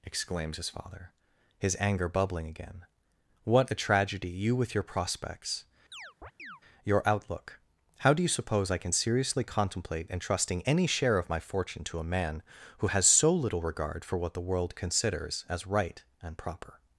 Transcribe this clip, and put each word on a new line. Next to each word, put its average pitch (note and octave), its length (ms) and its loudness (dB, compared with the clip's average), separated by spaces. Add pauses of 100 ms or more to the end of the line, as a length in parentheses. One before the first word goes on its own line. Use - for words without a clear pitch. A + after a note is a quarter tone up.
exclaims D#2 540 -4
his - 120 -6
father, F2+ 440 -12 (460)
his F#2+ 200 0
anger G2 280 2
bubbling F2+ 400 0
again. F2 380 -14 (580)
"What B2+ 280 4
a A2+ 40 0
tragedy! G2 540 2
You G2+ 260 2
with B2 180 0
your G2+ 100 2
prospects! - 840 -6 (1200)
Your G2+ 240 4
outlook! - 520 -2 (400)
How C3+ 120 6
do D#3+ 100 2
you F3 60 2
suppose G2+ 420 0
I F#2 80 2
can F2 140 -4
seriously B2 520 0
contemplate F2+ 680 -2
entrusting F2+ 560 -2
any E3 220 4
share A#2+ 320 2
of F2 100 -4
my E2 120 0
fortune - 460 -4
to E2+ 140 -6
a D#2+ 40 -4
man E2 380 -2 (360)
who G#2 100 0
has F#2 180 2
so - 280 6
little G#2+ 280 0
regard D#2+ 440 -4
for F#2 120 -2
what E2+ 160 -2
the F2 80 -6
world F2+ 340 -2
considers - 760 -4
as F2+ 180 -4
right G2 360 0 (180)
and E2 160 -10
proper? - 420 -10 (180)